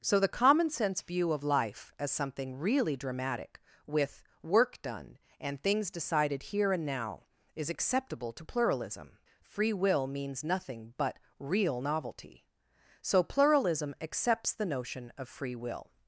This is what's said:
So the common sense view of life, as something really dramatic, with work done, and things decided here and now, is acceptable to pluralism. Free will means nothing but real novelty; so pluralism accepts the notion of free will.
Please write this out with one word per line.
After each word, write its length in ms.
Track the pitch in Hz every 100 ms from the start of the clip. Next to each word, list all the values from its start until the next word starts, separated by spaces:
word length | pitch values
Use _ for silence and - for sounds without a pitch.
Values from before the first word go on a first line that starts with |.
So 160 | - 202
the 80 | 190
common 440 | - 254 302 330
sense 320 | - 208 190
view 280 | - 175 170
of 140 | 151
life, 480 | 143 143 113 - - -
as 100 | 143
something 460 | - 139 - 131
really 400 | 127 175 277 185
dramatic, 640 | 135 135 127 131 123 - - _ _
with 380 | - 151 139 - _ _
work 400 | 160 202 240 -
done, 360 | 131 104 69 - _ _
and 180 | 143 143
things 320 | 196 214 202
decided 520 | 170 - 160 151 135
here 280 | - 202 202
and 140 | 185
now, 380 | 151 131 113 85 _ _ _
is 160 | - 143
acceptable 600 | - - 262 - 127 120
to 140 | -
pluralism. 760 | 160 240 233 131 104 90 73 - _ _
Free 320 | _ - 220
will 340 | 202 190 160 135
means 340 | 139 139 131
nothing 520 | 156 185 - 117 113 -
but 220 | 139 - _ _
real 440 | 139 202 185 123
novelty; 680 | 139 156 131 - - - _ _ _ _ _ _
so 240 | - 190
pluralism 680 | - - 285 294 202 156 143 139
accepts 540 | 156 - 240 226 -
the 120 | -
notion 460 | 202 135 123 131 120 -
of 100 | 127
free 300 | - 131 123
will. 340 | 120 95 - _